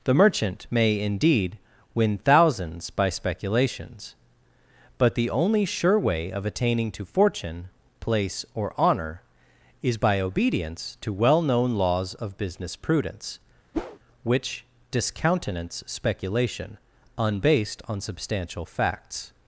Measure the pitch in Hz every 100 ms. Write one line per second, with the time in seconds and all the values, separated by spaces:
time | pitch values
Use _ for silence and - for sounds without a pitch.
0 | - 135 202 - 101 92 - 117 113 107
1 | 104 101 160 127 92 95 _ _ _ 117
2 | 110 101 - 147 170 104 85 85 - -
3 | 98 - 95 80 98 113 135 - - 104
4 | - - _ _ _ _ _ _ _ _
5 | 120 - 117 107 180 220 196 - - 214
6 | 127 82 85 98 101 - 120 117 113 -
7 | 98 - 202 - 85 85 90 _ _ _
8 | - 110 98 - - 113 101 - 165 117
9 | 78 82 _ _ _ _ _ _ 131 113
10 | 113 98 95 95 247 139 80 82 - -
11 | - 95 117 160 156 120 123 110 92 90
12 | 92 - 104 98 98 - 90 - - 160
13 | 95 104 - - _ _ _ - - -
14 | _ _ 117 131 - - _ _ _ 123
15 | - - 160 180 - 90 85 - - -
16 | 113 - 92 110 123 - 85 107 _ _
17 | _ - 110 101 139 143 104 - - 101
18 | - 85 - 104 85 - 82 - 101 -
19 | _ - - _